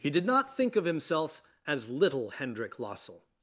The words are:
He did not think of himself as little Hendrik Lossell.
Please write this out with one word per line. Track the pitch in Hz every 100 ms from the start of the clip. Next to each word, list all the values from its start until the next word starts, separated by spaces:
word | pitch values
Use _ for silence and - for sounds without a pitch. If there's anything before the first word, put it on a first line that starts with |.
He | 147
did | 156
not | 185 262 262 -
think | 254
of | 214
himself | 170 160 - 160 156 - _ _ -
as | 143 110
little | 131 185 139 107
Hendrik | - 131 110 110
Lossell. | - 107 98 - 85 _ _